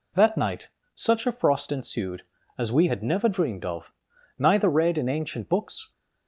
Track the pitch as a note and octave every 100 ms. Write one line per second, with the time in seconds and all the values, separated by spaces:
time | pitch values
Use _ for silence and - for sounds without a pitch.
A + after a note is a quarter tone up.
0 | _ - G#3+ F#3 G#2+ F#2 - _ _ -
1 | - A3+ B3+ - D3+ C#3+ - C#3 - -
2 | F#2+ F2+ _ _ _ - A#2 B2+ E3+ A2+
3 | A2 F#3 A3+ F#3 D3 F#2+ F#2 E2+ - _
4 | _ _ _ - C#3+ G3+ G3+ D3 E3+ D#3+
5 | B2 D3+ D#3 B2 G2+ G3 - - - _
6 | _ _